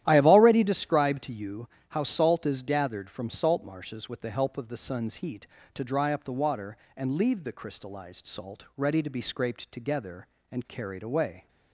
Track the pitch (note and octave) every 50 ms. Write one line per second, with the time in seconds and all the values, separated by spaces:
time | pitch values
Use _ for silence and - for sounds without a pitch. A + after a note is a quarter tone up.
0 | _ - D#3 D3 C#3 D3+ F3+ G#3 A3 A#3 A3 A3+ G#3+ G3 G3+ - - - E3+ D3+
1 | C#3+ C#3+ C#3+ C3+ - - A#2+ G#2+ G#2 G2 G2+ G#2+ A#2+ - _ _ _ _ - D#3
2 | D3 - - - D#3+ D#3+ E3+ E3 - D3 C#3 C3 B2+ C3 C#3+ D3 C#3+ B2+ A2+ G2+
3 | F#2+ - - - A#2+ A2 - - - D#3+ E3+ - - G#2+ F#2+ F#2 F#2 - A2 A2
4 | - - A#2+ - - A2+ F#2+ C3 C3+ C3+ - - B2 A2 A#2+ A#2 - - C3+ A#2+
5 | A2+ A2 - - - E3 A2 G2+ - _ _ - - _ _ - C3+ A#2+ C3+ C#3
6 | C#3+ D3 D3 C#3+ _ - B2+ C3 D3 D3+ C3+ G#2+ G2 G2+ G#2+ _ _ _ _ -
7 | C3+ C3 C3+ D#3+ G#3+ B3+ B3+ G3 D#3 B2+ - - - A2 - - - G2 G2+ G2
8 | F#2 F2 F#2 - - - - - F#2 F#2+ G2+ - - - _ - C#3 C#3+ D3+ D#3+
9 | D3 D3 B2+ B2 A2+ - - - B2+ B2 A#2 - - _ - B2 A#2 C3+ D3 C#3+
10 | G#2+ F#2 F2 F#2 - _ _ _ _ _ B2 B2 A#2+ - - - A2 G2 F#2+ F#2
11 | G#2 A2+ C3 D#3+ D3+ G2 E2+ F#2+ _ _ _ _ _ _